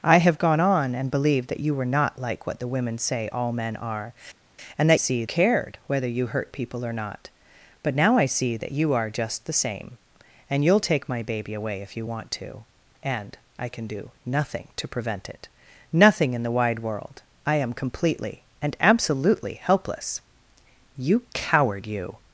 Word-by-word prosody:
I 165 +1 +9
have 175 -3 +5
gone 160 -2 +4
on 165 -9 +3
and 130 +1 -3
believed 140 -2 +2
that - - -5
you 150 0 0
were 130 -2 -2
not 140 +2 +1
like 120 -3 -6
what - - -5
the 125 - -5
women 120 -2 -3
say 115 -1 0
all 120 -1 -2
men 115 -1 -4
are, 110 0 -7 0.6
and 155 +2 +4
that 160 - +8
see 120 -5 +1
cared 175 - +1
whether 135 -2 -1
you 125 +1 -2
hurt 115 - -4
people 120 -2 -7
or 115 - -4
not, 105 -3 -8 0.5
but 150 -3 -1
now 210 - +6
I 215 - +5
see 125 -2 +1
that - - -8
you 150 +1 +1
are 115 -3 0
just 110 +1 -3
the - - -4
same, - - 0 0.5
and 140 +1 0
you'll 185 +7 +6
take 165 -9 0
my 120 -2 -3
baby 110 -1 -5
away 105 -2 -5
if 100 +3 -13
you 115 - -5
want 115 0 -8
to - - -8 0.4
and 120 -7 -5 0.2
I 125 - -5
can 115 -2 -9
do 105 -2 -9 0.2
nothing 140 +3 -3
to - - -4
prevent - - -6
it - - -15 0.5
nothing 165 -7 +7
in 120 -1 -3
the 120 - -2
wide 120 -1 +1
world 110 -2 -7 0.2
I 150 - +2
am 130 -5 -1
completely 140 +3 -3 0.2
and 150 0 -2
absolutely 200 -3 +4
helpless 190 +1 0 0.8
you 185 - +2
coward, 105 -8 +2
you!" 100 -4 -7
125 Hz, 190 wpm, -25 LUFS, 115-150 Hz, 0.8 s, I